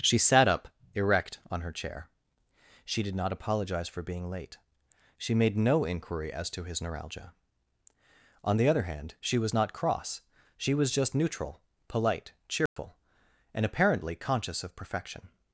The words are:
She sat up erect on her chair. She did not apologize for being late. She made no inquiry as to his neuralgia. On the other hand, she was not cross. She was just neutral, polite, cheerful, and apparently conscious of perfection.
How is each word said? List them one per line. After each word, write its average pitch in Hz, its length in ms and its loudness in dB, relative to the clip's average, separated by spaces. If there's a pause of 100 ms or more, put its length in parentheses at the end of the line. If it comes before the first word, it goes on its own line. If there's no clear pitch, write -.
She - 160 4
sat 131 300 8
up 87 220 0 (240)
erect 98 460 2 (100)
on 87 120 -4
her 85 100 -6
chair. - 380 -10 (760)
She - 180 -2
did 101 120 -4
not 95 160 0
apologize 95 560 -2
for - 140 -8
being 87 280 -8
late. 92 280 -10 (600)
She - 160 -2
made 113 220 6
no 123 300 4
inquiry 82 480 -4
as 85 180 -6
to 90 120 -8
his 85 180 -6
neuralgia. 82 520 -10 (1080)
On 101 140 4
the 117 100 4
other 151 160 4
hand, 80 380 -8
she - 160 0
was 110 160 0
not 110 220 2
cross. - 480 -4 (340)
She - 180 0
was 143 180 2
just 135 220 0
neutral, 135 460 -2 (280)
polite, 113 440 0 (160)
cheerful, - 460 -4 (600)
and 110 120 0
apparently 104 500 0
conscious - 480 -4
of 87 120 -14
perfection. - 520 -8 (260)